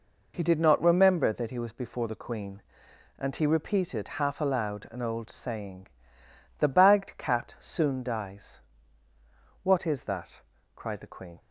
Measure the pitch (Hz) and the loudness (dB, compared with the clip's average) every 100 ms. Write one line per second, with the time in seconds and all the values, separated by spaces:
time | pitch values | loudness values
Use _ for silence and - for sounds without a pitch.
0 | _ _ _ - 165 156 160 - 170 180 | _ _ _ -2 2 4 6 6 4 6
1 | 190 180 127 104 113 123 117 - 120 - | 4 4 0 0 -4 -4 -6 -6 -6 -4
2 | 113 110 - 113 101 98 _ _ - - | -4 -6 -6 -6 -6 -10 _ _ -20 -20
3 | - _ 135 - 151 156 - 202 180 113 | -20 _ -6 -2 0 0 0 -2 0 -4
4 | 98 - 143 - 143 131 107 104 - 123 | -6 -4 -4 0 0 0 -2 -6 -10 -6
5 | 120 113 113 - 131 110 101 92 95 _ | -4 -4 -4 -4 -4 -4 -6 -12 -16 _
6 | _ - - - _ _ 147 156 190 208 | _ -20 -20 -20 _ _ 2 6 6 6
7 | - - - 120 - - - - 147 131 | 2 -8 -2 -2 -2 -12 -6 0 0 0
8 | 127 113 98 98 - - _ _ _ _ | -2 -4 -6 -10 -12 -14 _ _ _ _
9 | _ _ _ _ _ _ 185 185 165 139 | _ _ _ _ _ _ 2 2 2 -2
10 | - 95 80 - _ _ _ - 117 104 | -2 -6 -6 -18 _ _ _ -10 -8 -8
11 | - - 90 85 _ | -10 -14 -14 -14 _